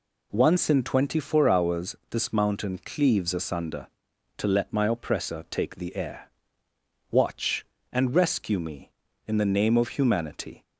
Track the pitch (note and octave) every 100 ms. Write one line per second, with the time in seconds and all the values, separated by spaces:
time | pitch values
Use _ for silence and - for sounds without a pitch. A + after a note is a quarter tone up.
0 | _ _ _ G#2 C3+ F3+ - C#3 B2+ C3
1 | C#3 E3 - D#3 C3+ F#2 F2 E2+ F#2 -
2 | _ A#2 - A2 G#2 G2+ G2+ F#2 - -
3 | C#3+ G#2+ F2+ F2+ - F2 E2 D2 C#2 _
4 | _ _ _ - G#2+ G2 - G#2+ G#2+ A#2
5 | - G2+ - D#2+ E2 - E2+ - F2 G2
6 | D#2+ - - _ _ _ _ _ _ _
7 | _ A#2 B2 - - - - _ _ B2
8 | C3 C#3+ F3 - - G2 E2 C#2+ - _
9 | _ _ - G#2+ G2+ G2 G#2+ A#2+ A#2+ -
10 | C3 F#2+ D#2+ - - - _